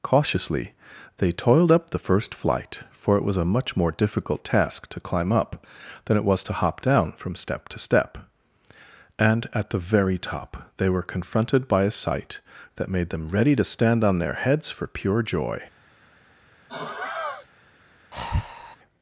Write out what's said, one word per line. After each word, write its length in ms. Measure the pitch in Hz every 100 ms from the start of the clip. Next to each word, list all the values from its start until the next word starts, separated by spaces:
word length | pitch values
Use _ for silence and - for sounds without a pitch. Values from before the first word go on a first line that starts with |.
Cautiously 720 | - 135 151 - - 73 58 _ - - - -
they 140 | 92
toiled 400 | 87 123 139 175
up 200 | 165 -
the 80 | -
first 340 | - 95 -
flight, 460 | - - 64 - - -
for 240 | _ -
it 80 | 101
was 140 | 101 95
a 80 |
much 300 | 85 113 -
more 160 | - 85
difficult 520 | - 107 - - -
task 440 | - 104 78 - -
to 120 | -
climb 320 | - 90 87
up 340 | 110 - - - - - -
than 120 | - 104
it 80 |
was 180 | 104 95
to 100 | -
hop 280 | 95 87 -
down 300 | 127 135 82
from 240 | - 95
step 340 | 87 - - -
to 100 | -
step. 380 | - - - - - _ _ _ _ - - - - -
And 280 | 110 110 -
at 160 | 110 101
the 100 | 101
very 380 | 87 104 95 92
top 540 | - 71 65 - - -
they 120 | 95
were 140 | 92
confronted 640 | - 92 - 113 117 135 131
by 160 | 95
a 80 | 98
sight 480 | - - 69 - - _ - - -
that 120 | -
made 200 | 92 85
them 200 | 82 80
ready 260 | 98 131
to 80 | 131
stand 400 | 95 - 113 117
on 160 | 107 92
their 140 | 80
heads 380 | - 123 156 -
for 160 | - -
pure 340 | - 98 110
joy. 400 | 110 85 60 55 - _ _ _ _ _ _ _ _ _ _ - - - - 659 302 - - _ _ _ _ _ _ - - - - - - - _ _